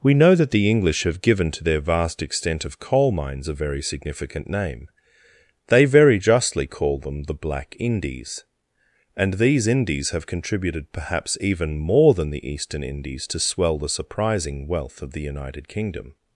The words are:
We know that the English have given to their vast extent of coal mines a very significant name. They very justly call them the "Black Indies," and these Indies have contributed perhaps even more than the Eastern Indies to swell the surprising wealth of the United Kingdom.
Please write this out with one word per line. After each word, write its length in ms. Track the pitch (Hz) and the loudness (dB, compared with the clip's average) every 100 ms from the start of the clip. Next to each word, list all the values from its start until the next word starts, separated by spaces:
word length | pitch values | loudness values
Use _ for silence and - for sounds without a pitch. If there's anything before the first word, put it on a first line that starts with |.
We 100 | 135 | 6
know 220 | 139 165 | 8 8
that 160 | 185 147 | 6 4
the 180 | 107 101 | 4 4
English 340 | 110 90 76 | 4 2 2
have 180 | 90 82 | -2 2
given 300 | - 98 82 | 2 4 0
to 120 | - | -2
their 160 | 80 78 | -2 0
vast 420 | 73 85 82 - | 0 0 0 -4
extent 440 | 78 - 85 78 | -8 -4 -4 -4
of 140 | 71 - | -8 -12
coal 320 | - 131 139 | -2 2 2
mines 360 | 90 69 67 71 | 0 -4 -8 -8
a 60 | |
very 300 | 73 76 69 | -6 -4 -4
significant 680 | - 71 73 69 73 80 - | -8 -8 -10 -10 -8 -8 -6
name. 380 | 101 92 60 69 _ _ _ _ _ _ _ _ | -6 -6 -8 -16 _ _ _ _ _ _ _ _
They 180 | 120 | 6
very 320 | 143 143 151 104 | 8 8 8 6
justly 480 | 104 117 - - | 4 4 2 -4
call 320 | 67 - 73 69 | -6 -2 -2 -2
them 280 | 69 73 | -6 -10
the 100 | 71 | -8
"Black 400 | 76 78 69 65 - | -8 -6 -6 -10 -6
Indies," 640 | 120 110 71 64 57 - _ _ _ _ _ _ _ | -4 -2 -4 -8 -12 -16 _ _ _ _ _ _ _
and 200 | - 98 | -2 -2
these 320 | 95 123 147 107 | 2 2 4 2
Indies 420 | 131 92 71 69 | 2 0 -2 -4
have 160 | 85 | -6
contributed 680 | - 87 - 104 90 78 73 | -6 -8 -4 -4 -2 -6 -10
perhaps 460 | - 71 85 - - | -12 -6 -6 -4 -4
even 380 | 98 87 80 76 | -2 -2 -2 -4
more 380 | 78 120 156 | 2 6 6
than 160 | 95 76 | 4 -2
the 120 | 73 | -6
Eastern 400 | 65 71 - 76 | -8 -8 -8 -8
Indies 440 | 67 71 67 65 - | -8 -10 -10 -12 -8
to 120 | - | -6
swell 380 | - - 85 76 | -4 0 0 0
the 180 | 71 | -4
surprising 720 | - - - 107 107 78 71 71 | -6 -8 -4 -2 -2 -4 -8 -4
wealth 360 | 85 65 - | -4 -6 -12
of 80 | 69 | -12
the 100 | 76 | -8
United 460 | 73 71 67 - - | -8 -8 -10 -14 -12
Kingdom. 480 | 104 107 82 55 _ _ | -8 -6 -8 -14 _ _